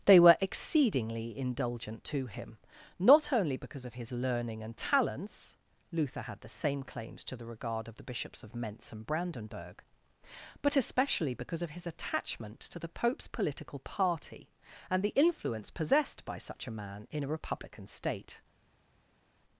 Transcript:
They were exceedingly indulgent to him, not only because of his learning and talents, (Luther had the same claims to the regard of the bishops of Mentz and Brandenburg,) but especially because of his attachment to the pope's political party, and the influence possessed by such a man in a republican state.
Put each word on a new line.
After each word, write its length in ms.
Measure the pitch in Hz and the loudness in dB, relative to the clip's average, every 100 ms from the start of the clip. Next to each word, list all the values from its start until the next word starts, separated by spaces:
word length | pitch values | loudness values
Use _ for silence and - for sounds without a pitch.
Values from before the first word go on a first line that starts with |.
They 140 | - 185 | 10 12
were 180 | 170 160 | 12 10
exceedingly 960 | 196 - - 302 254 147 110 113 113 107 | 4 2 4 6 4 2 -2 -4 -4 -2
indulgent 640 | 127 123 123 120 - 110 | -2 0 -2 -2 -6 -8
to 220 | - 143 127 | -4 -4 -4
him, 300 | 107 - 113 _ - - - | -8 -10 -14 _ -20 -20 2
not 320 | 196 302 - | 8 8 6
only 260 | 247 165 131 | 2 2 -2
because 280 | - 135 | -6 -8
of 80 | 120 | -8
his 180 | 120 113 | -4 -4
learning 520 | 123 127 120 120 110 | -2 0 0 -2 -6
and 120 | 110 | -6
talents, 800 | - - 277 160 113 202 - - - _ _ _ | -6 0 2 2 -2 -8 -8 -10 -14 _ _ _
(Luther 320 | 165 143 131 | -2 -2 -4
had 180 | 113 101 | -8 -8
the 80 | - | -4
same 320 | - 151 139 | -2 0 -2
claims 420 | 135 131 113 104 | -6 -8 -10 -10
to 100 | - | -10
the 100 | 117 | -8
regard 420 | 117 113 120 113 113 | -10 -6 -4 -4 -6
of 100 | 107 | -10
the 120 | 123 | -8
bishops 320 | 120 - - | -8 -8 -10
of 140 | 107 | -8
Mentz 360 | 120 117 107 - | -6 -6 -4 -6
and 140 | 110 | -6
Brandenburg,) 760 | 110 156 180 135 107 104 87 - _ _ _ _ - - - - | -4 -2 -2 -6 -8 -8 -10 -14 _ _ _ _ -20 -18 -18 -4
but 120 | 285 | 2
especially 600 | 285 - - 277 - 147 | 4 4 2 0 0 -2
because 260 | 127 123 160 | -4 -6 -4
of 80 | 165 | -4
his 160 | 160 | -6
attachment 760 | 170 - - 311 - - 208 - | -8 -6 -4 -4 -4 -8 -10 -10
to 180 | - - | -10 -8
the 100 | 165 | -10
pope's 380 | - 240 262 - | -2 -2 0 -6
political 500 | - 170 - - 139 | -2 -2 -2 -8 -10
party, 720 | - - 185 160 - 110 - _ - - - | -10 -2 0 0 -6 -12 -20 _ -20 -20 -2
and 140 | 185 | 0
the 100 | 202 | 2
influence 540 | - 330 - 139 110 104 | 4 4 4 -4 -2 -6
possessed 560 | - 160 285 285 - | -4 2 2 2 -6
by 120 | - 92 | -8 -6
such 280 | - - | -6 -6
a 120 | - 110 | -8 -6
man 280 | 101 101 107 | -8 -10 -6
in 140 | 151 | -6
a 80 | 139 | -4
republican 520 | 156 - - - - | -4 -4 -6 -6 -12
state. 540 | 95 - 160 104 - - _ _ _ _ _ _ _ _ _ _ _ | -6 -4 -2 -4 -8 -14 _ _ _ _ _ _ _ _ _ _ _